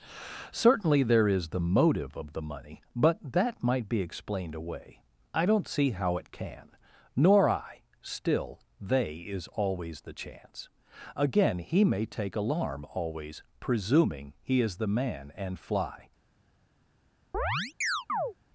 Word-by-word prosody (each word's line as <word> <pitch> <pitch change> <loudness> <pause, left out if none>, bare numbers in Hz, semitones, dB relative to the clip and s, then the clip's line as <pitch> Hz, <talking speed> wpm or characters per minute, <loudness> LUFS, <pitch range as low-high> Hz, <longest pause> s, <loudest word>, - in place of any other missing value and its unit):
Certainly 200 - +5
there 115 -3 +5
is 95 -5 +1
the 90 - -3
motive 85 +1 +3
of 75 -1 -9
the - - -5
money, 75 -1 -10
but 160 +7 +4
that 180 - 0
might 125 -2 +1
be 110 -1 0
explained 90 -1 -6
away." 85 +2 -10 0.3
"I 165 - +2
don't 210 0 +3
see 140 -3 +1
how 90 -4 -1
it - - -11
can." - - -11 0.4
"Nor 190 +8 +7
I; - - -3 0.2
still, - - -3 0.2
they 100 -6 0
is 90 0 -7
always 90 -7 -3
the - - -13
chance. - - -12 0.5
Again, 145 - +3
he 180 - +3
may 110 - +2
take 105 -3 -6
alarm 105 - -2
always 80 -3 -6 0.2
presuming 105 - +2
he 130 -1 +2
is 110 -7 -1
the 110 - -2
man 100 - -2
and 95 -1 -6
fly. - - -4
105 Hz, 135 wpm, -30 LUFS, 85-135 Hz, 0.5 s, Nor